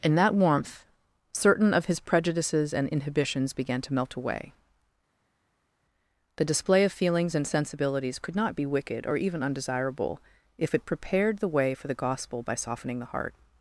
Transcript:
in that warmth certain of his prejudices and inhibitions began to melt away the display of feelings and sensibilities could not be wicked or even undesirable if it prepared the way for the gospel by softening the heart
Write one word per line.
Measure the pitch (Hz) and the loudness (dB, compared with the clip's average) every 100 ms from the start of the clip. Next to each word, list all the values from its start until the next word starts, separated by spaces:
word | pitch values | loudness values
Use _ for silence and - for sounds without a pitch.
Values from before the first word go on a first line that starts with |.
in | 160 | 4
that | 156 202 | 4 4
warmth | 202 180 143 - - - _ _ _ _ | 4 4 4 0 -14 -20 _ _ _ _
certain | - 196 - 214 | 2 4 6 4
of | 175 | 4
his | 165 170 | 2 -4
prejudices | - 170 165 165 160 156 147 | 2 2 2 -2 0 0 0
and | 143 139 | 0 0
inhibitions | 151 147 147 139 135 135 | -2 0 0 0 0 -2
began | - 127 127 | -2 -2 -4
to | - | 0
melt | 131 127 | -2 -2
away | - 123 110 - _ _ _ _ _ _ _ _ _ _ _ _ _ _ _ _ _ _ - | -4 -4 -6 -8 _ _ _ _ _ _ _ _ _ _ _ _ _ _ _ _ _ _ -2
the | |
display | 156 151 - 190 | 0 0 4 4
of | 196 | 4
feelings | - 180 170 170 | 2 2 2 2
and | 160 143 | 0 0
sensibilities | 156 147 143 139 135 131 127 | 0 -2 -2 -2 0 -4 -6
could | - | -6
not | 180 220 180 | -2 -2 -2
be | 143 | -2
wicked | 143 - 113 - | -2 -2 -6 -2
or | 147 | -2
even | 190 170 | -2 -2
undesirable | 135 139 131 127 131 147 - - _ _ _ - | -4 -4 -4 -4 -4 -4 -6 -6 _ _ _ -6
if | 160 | -2
it | 151 | -2
prepared | - - - 190 208 208 | -2 -8 -2 0 0 -2
the | 190 | 0
way | 151 135 131 | 2 0 -2
for | 139 | -6
the | |
gospel | 131 127 131 - 120 | -4 -4 -4 -6 -8
by | 117 117 | -4 -6
softening | - 120 127 123 | -6 -8 -6 -8
the | 123 | -6
heart | - - - _ _ | -6 -6 -10 _ _